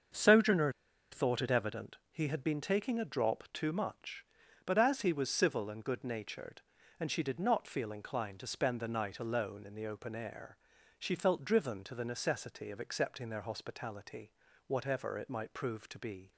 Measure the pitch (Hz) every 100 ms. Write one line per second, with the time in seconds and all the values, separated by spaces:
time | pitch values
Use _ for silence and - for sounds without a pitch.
0 | _ - - 220 220 185 147 - _ _
1 | _ - 131 120 127 123 107 110 104 -
2 | _ - 151 147 156 151 - 202 - 233
3 | 156 131 110 - - - 156 175 - -
4 | - - - _ - - - 190 247 277
5 | 190 143 131 - 175 120 104 110 110 123
6 | 127 113 101 - 50 - _ _ - _
7 | 165 - 139 123 214 226 - 143 110 104
8 | - 127 107 98 - - 135 120 113 113
9 | 101 - 117 117 101 101 101 107 110 107
10 | 123 113 113 110 - - _ _ - _
11 | - 180 190 156 139 220 139 101 98 120
12 | 120 120 - 131 117 - 107 104 - -
13 | 143 - 117 110 107 107 - - 120 101
14 | - 117 107 _ _ _ _ 131 135 131
15 | 110 104 - 123 110 - 131 110 - -
16 | 117 95 95